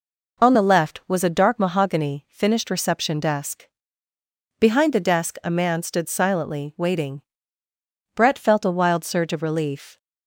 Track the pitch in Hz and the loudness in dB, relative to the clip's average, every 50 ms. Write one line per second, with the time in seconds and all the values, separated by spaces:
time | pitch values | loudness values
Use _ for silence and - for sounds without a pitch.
0 | _ _ _ _ _ _ _ _ 233 247 262 226 196 196 196 175 156 151 _ - | _ _ _ _ _ _ _ _ 4 4 6 4 4 6 4 4 4 0 _ -18
1 | _ - 185 180 185 175 165 190 190 220 240 - 196 180 170 196 196 185 - 160 | _ -4 -2 0 0 0 2 2 2 2 2 0 -4 -2 2 0 0 0 0 -2
2 | 151 143 139 143 _ _ _ - - 208 226 226 - - 190 175 - - 165 - | -2 -2 -6 -8 _ _ _ -2 0 0 0 0 -2 -4 -6 -4 -2 -4 -4 -4
3 | - - 156 151 160 160 147 143 147 - - _ - _ _ _ _ _ _ _ | -4 -4 -4 -2 -2 -2 -4 -4 -6 -10 -12 _ -18 _ _ _ _ _ _ _
4 | _ _ _ _ _ _ _ _ _ _ _ _ 220 226 220 269 311 311 269 208 | _ _ _ _ _ _ _ _ _ _ _ _ 2 4 4 4 2 2 2 0
5 | 175 190 175 165 170 - _ - - 175 170 175 180 175 165 165 170 - - 175 | 2 2 0 0 0 -6 _ -8 -6 -2 -2 0 0 0 -2 -4 -6 -4 -6 -6
6 | 165 - - - 185 190 196 170 147 - 156 143 143 151 _ - 175 175 185 160 | -4 -4 -2 -2 0 0 0 -2 -2 -4 -6 -8 -8 -10 _ -4 -2 -2 -2 -2
7 | 147 135 135 143 _ _ _ _ _ _ _ _ _ _ _ _ _ _ _ _ | -4 -8 -10 -14 _ _ _ _ _ _ _ _ _ _ _ _ _ _ _ _
8 | _ _ _ - 220 262 277 - - 226 214 214 - 190 175 180 180 175 170 170 | _ _ _ 2 2 2 2 2 2 2 2 2 2 -2 0 2 2 2 2 0
9 | - - - 175 170 160 175 151 160 160 156 165 156 143 139 143 - - - _ | -4 -4 -2 -2 -2 -2 -4 -4 -4 -4 -2 -2 -4 -4 -6 -8 -14 -20 -20 _
10 | _ _ _ _ _ | _ _ _ _ _